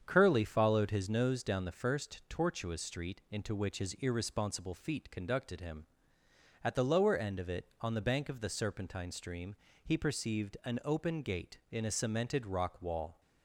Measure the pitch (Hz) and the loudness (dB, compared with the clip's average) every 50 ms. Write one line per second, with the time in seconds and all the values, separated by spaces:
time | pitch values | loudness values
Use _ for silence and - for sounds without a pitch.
0 | - - - 180 196 196 151 117 104 - - 113 110 110 110 107 104 98 107 101 | -12 6 8 8 10 10 8 6 2 4 4 6 6 6 6 4 4 2 0 0
1 | 95 98 110 117 123 127 131 127 - - 101 95 92 90 - - - 123 139 147 | 0 2 2 2 2 2 0 0 0 -2 0 0 -2 -4 -6 -4 -2 -2 -2 -2
2 | - - - - - _ - - 165 175 - - - 87 82 78 - - - 92 | -4 -10 -14 -18 -14 _ -2 0 0 0 0 -4 -6 -4 -4 -4 -6 -8 -6 -6
3 | 85 87 95 - _ _ 107 104 98 - 110 101 104 98 - - 101 90 - - | -6 -6 -6 -10 _ _ -8 -6 -4 -4 -2 0 0 -2 -2 -2 -6 -6 -4 -2
4 | 135 131 117 117 104 - - 117 104 101 - - 90 95 87 - - - 156 131 | -2 0 0 0 -2 -2 -2 -2 -2 -2 -4 -6 -6 -8 -10 -8 -6 -6 -6 -6
5 | _ - - - 90 87 123 135 - - 90 80 87 82 78 78 78 _ _ _ | _ -10 -10 -8 -4 -2 -2 -2 -2 -6 -10 -8 -8 -8 -8 -10 -12 _ _ _
6 | _ _ _ _ _ _ _ _ _ - _ _ - 117 - - 127 135 156 180 | _ _ _ _ _ _ _ _ _ -20 _ _ -4 -2 0 2 2 4 4 4
7 | 196 214 196 - 110 104 98 92 90 90 87 - - _ _ _ - 113 113 110 | 6 4 4 2 0 -2 -2 -4 -2 -2 -4 -4 -4 _ _ _ -4 -2 0 0
8 | 98 123 127 143 143 - 139 123 107 107 - - 117 104 - - 95 - - 92 | 2 2 2 2 0 -4 -6 -4 -4 -4 -2 -2 -2 -2 -2 -4 -8 -6 -6 -6
9 | 87 90 - - - 90 87 87 87 98 104 _ _ - - _ _ - 160 156 | -6 -6 -8 -8 -8 -8 -6 -6 -6 -8 -10 _ _ -20 -20 _ _ -2 -2 0
10 | - 151 131 - - 117 110 107 104 101 - - - 127 120 120 - 143 151 156 | 0 -2 -2 -2 -2 0 0 0 -2 -2 -6 -10 -6 -4 -4 -2 0 0 -2 0
11 | - 175 165 156 131 110 95 87 - - - - _ _ - 113 110 110 - - | 0 -2 -4 -2 -2 -2 -4 -4 -4 -8 -18 -20 _ _ -6 -4 -2 -2 -2 0
12 | - 110 107 113 117 123 - 139 120 98 92 90 90 87 - - 90 87 82 82 | 0 0 0 0 0 0 -2 -2 -2 0 0 0 0 0 -4 -6 -4 -4 -2 -2
13 | 78 80 - _ _ _ _ _ | -4 -6 -10 _ _ _ _ _